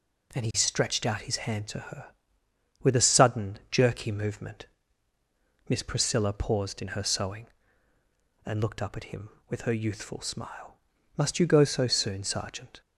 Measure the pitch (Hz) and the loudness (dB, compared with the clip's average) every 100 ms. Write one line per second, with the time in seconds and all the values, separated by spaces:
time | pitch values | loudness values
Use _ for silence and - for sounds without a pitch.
0 | _ _ _ 139 113 - - - 123 - | _ _ _ -6 -2 0 0 2 0 0
1 | 123 107 - - - 107 107 - - 143 | -2 -2 -4 -6 -4 -4 -4 -10 -10 -14
2 | - _ _ _ _ _ _ _ 139 120 | -16 _ _ _ _ _ _ _ 2 4
3 | - - 127 117 98 101 - - 123 117 | 4 8 8 6 -6 -8 -2 4 4 2
4 | - 101 104 101 104 - - _ _ _ | -6 -4 -4 -6 -12 -14 -20 _ _ _
5 | _ _ _ _ _ _ - 123 - 120 | _ _ _ _ _ _ -2 -2 -2 -2
6 | - 120 104 104 - 107 98 - 98 101 | 0 2 0 -2 0 0 -2 -6 -6 -4
7 | 98 - 98 107 120 _ _ _ _ _ | -2 -2 -2 -6 -16 _ _ _ _ _
8 | _ _ _ _ - 107 107 - 95 - | _ _ _ _ -4 0 -2 -2 -6 -6
9 | - 98 104 - _ 120 - 117 110 101 | -10 -12 -12 -20 _ -4 -2 0 -2 -4
10 | - - - - - - - _ _ _ | -10 -10 -8 -8 -10 -14 -18 _ _ _
11 | _ - 143 - 175 151 143 - 123 - | _ -2 0 2 6 8 6 4 0 0
12 | 110 98 98 101 101 - 123 - _ | 0 -4 -4 -6 -6 -12 -16 -20 _